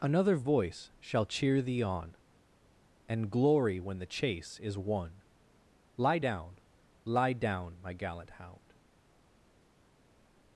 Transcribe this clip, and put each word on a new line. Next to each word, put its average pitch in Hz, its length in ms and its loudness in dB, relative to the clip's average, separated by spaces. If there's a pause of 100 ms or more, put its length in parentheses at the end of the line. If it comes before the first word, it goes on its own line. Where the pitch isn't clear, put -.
Another 180 320 4
voice 123 540 0 (100)
shall - 280 0
cheer 135 340 2
thee 123 220 -2
on, 87 340 -4 (880)
And 113 220 -2
glory 123 500 4
when 95 200 -6
the 92 80 -8
chase - 520 -4
is 104 160 -4
won. 95 480 -4 (720)
Lie 147 240 2
down, 95 420 -4 (440)
lie 123 300 2
down, 92 480 -2
my 92 120 -8
gallant 87 380 -8
hound! - 440 -20 (1800)